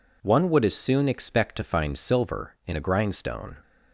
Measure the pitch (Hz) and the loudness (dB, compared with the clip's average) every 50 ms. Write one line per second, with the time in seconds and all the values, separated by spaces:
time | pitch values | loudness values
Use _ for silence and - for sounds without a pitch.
0 | _ _ _ _ - 98 110 139 175 180 160 151 113 98 - - - - 131 139 | _ _ _ _ 0 2 4 4 4 4 4 4 4 2 0 0 0 0 2 2
1 | 143 139 123 - - - - 117 104 - - - - - - 82 78 73 71 - | 2 0 -2 -2 -4 0 0 0 0 0 -4 -8 -6 -2 -2 0 0 -2 -4 -4
2 | - - 120 127 120 - - 52 - - _ _ _ - 78 78 80 92 92 98 | 0 0 0 0 0 -2 -4 -8 -8 -12 _ _ _ -6 -6 -4 -2 0 0 0
3 | 110 104 87 - - - 58 53 50 - 73 - _ _ _ _ _ _ | 0 0 -2 -4 -4 -6 -8 -8 -10 -14 -16 -18 _ _ _ _ _ _